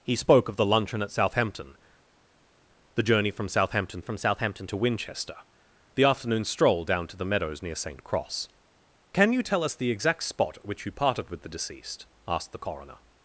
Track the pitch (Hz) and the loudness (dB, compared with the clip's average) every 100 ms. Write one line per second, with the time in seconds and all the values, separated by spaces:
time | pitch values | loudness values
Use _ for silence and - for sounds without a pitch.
0 | - 120 - 139 117 101 101 110 101 110 | -2 0 8 6 6 0 4 4 2 -4
1 | 101 - 98 - 110 - 69 - _ _ | -2 2 2 2 -2 -4 -14 -18 _ _
2 | _ _ _ _ _ _ _ _ _ - | _ _ _ _ _ _ _ _ _ -2
3 | 107 110 104 - 98 107 95 107 95 92 | 2 4 2 -4 -2 0 2 0 -2 -8
4 | - 104 110 101 110 - 95 98 120 113 | -8 -2 -2 0 -2 -4 -8 -2 0 -2
5 | - - - - - _ _ _ _ - | -6 -10 -10 -12 -18 _ _ _ _ 4
6 | 139 135 120 113 107 - 143 90 82 90 | 4 4 0 -2 -2 4 4 4 2 0
7 | 85 90 92 101 80 76 87 80 - 71 | -2 -6 -2 0 -2 -4 -8 -6 -8 -10
8 | - - 69 - - _ _ _ _ _ | -4 -4 -4 -10 -10 _ _ _ _ _
9 | _ - 208 254 - 190 151 - 123 107 | _ 2 4 4 0 0 0 -2 -2 0
10 | 156 160 - - 98 - 101 101 101 - | 0 0 -6 -2 -2 -2 -8 -8 -8 0
11 | 139 117 92 82 82 80 - 69 - - | 0 0 -6 -10 -10 -10 -10 -10 -14 -14
12 | - _ - 85 - - 98 71 71 - | -16 _ -4 -4 -4 -10 -8 -8 -12 -20
13 | _ _ | _ _